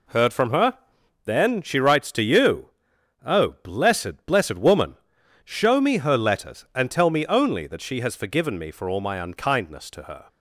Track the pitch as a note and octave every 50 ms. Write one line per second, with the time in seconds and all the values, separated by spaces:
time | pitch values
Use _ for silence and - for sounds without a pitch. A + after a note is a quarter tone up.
0 | _ _ - A#2 A#2+ A#2+ - - C3 A#2 B2 E3 A3 C4 - _ _ _ _ _
1 | _ _ _ _ _ - G#2+ C3+ F#3 B3 B3 G3+ - - - C3+ C3 C#3+ D3 C#3+
2 | - - - - A2 G#2+ D3 A3+ C#4 G#3+ G2 - - _ _ _ _ _ _ _
3 | _ _ _ _ _ B2+ E3+ G#3 C#3+ E2+ C#2 _ _ F2 F2 A2+ E3+ A#3 A3 -
4 | - G2 D2+ _ _ - E3+ G3+ - - G#2 F2 G2+ D#3+ G#3 E3 G2+ C#2+ - _
5 | _ _ _ _ _ _ _ _ _ - - - - A3 B3+ C#4 C4+ C#4+ C4+ F3+
6 | B2+ D3+ C#3 A#2+ A2 A2 G2+ - - - - - - _ _ C3 C3 B2+ - E3
7 | F3 E3+ D#3+ D#3 D#3 - F#3+ B3 D4 C4 B2+ F2+ D2+ C#2 D#2+ - - - C3 B2
8 | A#2+ B2 - - - G2 - D#3+ E3 D3 G#2+ E2+ D#2+ D#2 - - G2 F#2 F#2 G2
9 | G2 G2+ G2 F#2 F2 F2+ F2 - - C#3 C#3 B2+ F#2+ D#2 D2+ - - - - E2+
10 | - - D#2+ - - - _ _